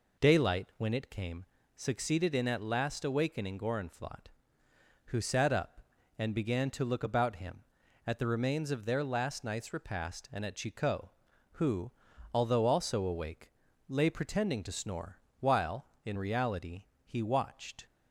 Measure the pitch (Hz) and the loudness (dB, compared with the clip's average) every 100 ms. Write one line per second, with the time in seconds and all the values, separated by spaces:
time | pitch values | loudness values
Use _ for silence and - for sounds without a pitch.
0 | _ _ 139 160 113 90 95 _ 110 123 | _ _ 6 8 6 2 -2 _ 0 0
1 | - - 90 85 90 _ _ - - 113 | -4 -6 -6 -6 -12 _ _ -6 -4 -4
2 | - 156 175 135 123 113 110 117 143 - | 0 2 2 2 0 0 0 0 0 -2
3 | 143 135 160 - 98 95 107 113 85 - | -2 0 0 -2 -4 -2 -2 -2 -6 -10
4 | - - - - _ _ _ _ _ _ | -12 -12 -20 -20 _ _ _ _ _ _
5 | - 120 - 127 143 113 85 - - _ | -4 -4 0 2 4 2 -2 -14 -20 _
6 | _ - 110 110 107 123 135 - 123 123 | _ -4 -2 0 0 0 0 -2 -2 0
7 | 110 120 123 92 90 92 _ _ _ _ | 0 2 0 -2 -10 -10 _ _ _ _
8 | - 117 120 117 127 147 147 127 104 131 | -6 -2 0 2 2 0 -2 -4 0 -2
9 | 143 120 131 - 113 110 - 160 - 95 | 0 -2 -2 -4 -4 -4 -4 -10 -4 -4
10 | 82 - - 98 104 - 110 - 147 87 | -4 -8 -10 -6 -6 -4 -8 0 0 0
11 | - _ _ _ _ - 156 95 87 _ | -6 _ _ _ _ -2 0 0 -4 _
12 | _ - - 120 117 120 113 160 - 110 | _ -20 -2 0 4 4 4 2 2 0
13 | 95 85 78 - - _ _ _ - 135 | 0 -2 -6 -8 -20 _ _ _ -6 2
14 | 160 - 147 196 214 120 95 - 110 85 | 2 2 -2 0 0 0 -4 -6 -6 -6
15 | 92 - _ _ 131 123 82 110 - _ | -8 -14 _ _ 4 4 4 -4 -10 _
16 | 113 101 98 117 127 92 85 90 - _ | -6 -4 0 0 0 -2 -6 -12 -16 _
17 | _ 120 110 131 - - - - - _ | _ -4 0 0 0 -10 -16 -16 -20 _
18 | _ | _